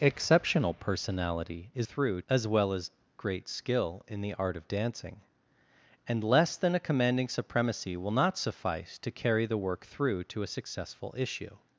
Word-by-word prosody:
Exceptional 140 -2 +5
personality 85 0 -3
is 120 -3 -1
through, 115 -6 -1
as 130 -5 +3
well 105 -2 +4
as 90 -2 -4 0.2
great 95 -1 -4
skill 110 -8 -1
in 105 -3 -6
the 105 0 -4
art 95 -2 -1
of 80 - -14
dancing, 110 +3 -4 0.8
and 115 -2 0
less 130 +10 +5
than 180 -1 +3
a 180 - +2
commanding 125 -4 +2
supremacy 115 -7 -1
will 95 +4 -4
not 160 - +4
suffice - - -3
to - - -5
carry 115 -1 +2
the 110 -1 0
work 95 -3 -3
through 125 -11 -1
to 105 - -5
a 100 - -6
successful - - -7
issue. - - -4
110 Hz, 165 wpm, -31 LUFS, 95-125 Hz, 0.8 s, Exceptional